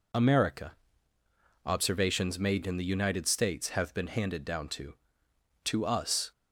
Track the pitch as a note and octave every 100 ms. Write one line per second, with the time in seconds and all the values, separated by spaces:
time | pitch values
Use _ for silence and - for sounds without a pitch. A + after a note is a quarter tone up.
0 | _ B2 A#2+ C#3 F#2 - D2+ - _ _
1 | _ _ _ _ _ _ - F2+ - F#2
2 | F#2+ - F#2 F2+ G2 G2 F#2+ F2+ F2+ F#2+
3 | G2+ F#2 D#2+ - G#2+ D#2+ - - F2 -
4 | F2 - G2 E2+ C#2+ E2 D2 - C#2 -
5 | _ _ _ _ _ _ - A2 G2 A2
6 | - - - _ _